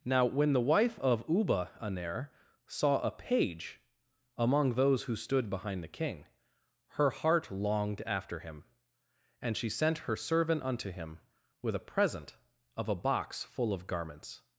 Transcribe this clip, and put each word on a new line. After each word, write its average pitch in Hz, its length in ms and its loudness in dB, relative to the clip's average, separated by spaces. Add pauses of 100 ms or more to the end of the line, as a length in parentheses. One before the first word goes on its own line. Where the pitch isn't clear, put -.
Now 127 220 4
when 143 280 4
the 127 80 4
wife 185 380 4
of 123 300 2
Uba 147 520 2
aner 95 500 -4 (340)
saw - 360 0
a 110 100 0
page, 110 680 -2 (560)
among 131 360 2
those 131 300 4
who 117 120 -2
stood 127 340 -2
behind 95 340 -4
the 80 40 -8
king, 104 400 -6 (680)
her 143 160 4
heart 160 420 2
longed 104 540 0
after 98 340 -4
him; 78 240 -10 (760)
and 117 160 -2
she 117 100 -4
sent 156 320 0
her 113 160 -2
servant 160 460 0
unto 120 300 -4
him, 82 280 -10 (420)
with 107 140 0
a 92 40 0
present 107 580 -2 (400)
of 110 100 -4
a 104 80 2
box 107 480 -2
full 113 300 -2
of 90 140 -6
garments. 80 560 -6 (160)